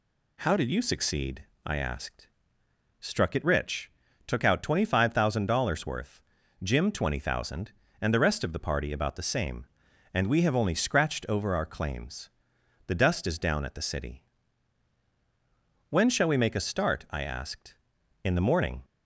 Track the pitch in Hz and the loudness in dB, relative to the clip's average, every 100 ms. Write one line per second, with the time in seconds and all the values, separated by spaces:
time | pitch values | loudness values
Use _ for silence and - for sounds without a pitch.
0 | _ _ _ - 156 196 123 185 - - | _ _ _ -6 0 2 2 0 0 -2
1 | - 76 67 67 - _ - 73 65 60 | -2 -2 -4 -6 -16 _ -4 -2 -2 -6
2 | - _ _ _ _ _ _ _ _ _ | -12 _ _ _ _ _ _ _ _ _
3 | - - 95 135 156 175 - - - _ | -8 0 0 2 2 2 0 -8 -10 _
4 | _ _ - 120 113 87 - 160 214 120 | _ _ -4 0 2 2 0 0 2 2
5 | 117 117 107 107 98 123 117 78 - 62 | 2 2 2 2 0 0 0 -2 -4 -8
6 | 65 - _ _ _ _ 95 135 117 - | -10 -20 _ _ _ _ 2 2 2 0
7 | 80 71 - 62 - 71 107 _ _ _ | 0 0 -2 -4 -4 -8 -10 _ _ _
8 | 110 113 165 208 87 80 85 73 73 73 | 2 4 4 2 -4 -4 -2 -2 -2 -2
9 | 71 - - 135 78 60 64 _ _ _ | -4 -4 -4 -4 -4 -6 -14 _ _ _
10 | _ 92 95 156 170 127 101 78 - 139 | _ -2 2 2 4 2 2 0 2 2
11 | 151 - - 104 104 85 80 - 76 62 | 2 -4 -2 -2 0 -2 -4 -4 -4 -4
12 | 60 - - _ _ _ _ _ - 87 | -10 -16 -18 _ _ _ _ _ -6 2
13 | 139 175 92 78 85 76 67 - - 71 | 2 2 -4 -2 0 0 -4 -6 -6 -6
14 | 60 64 _ _ _ _ _ _ _ _ | -8 -14 _ _ _ _ _ _ _ _
15 | _ _ _ _ _ _ _ _ _ 160 | _ _ _ _ _ _ _ _ _ 2
16 | 240 - 165 139 113 101 - - - 82 | 4 4 4 4 4 2 -2 0 0 -2
17 | - 73 69 62 69 - - _ _ _ | -4 -6 -6 -6 -8 -12 -18 _ _ _
18 | _ _ 98 87 98 175 78 64 - _ | _ _ 0 2 4 2 0 -6 -14 _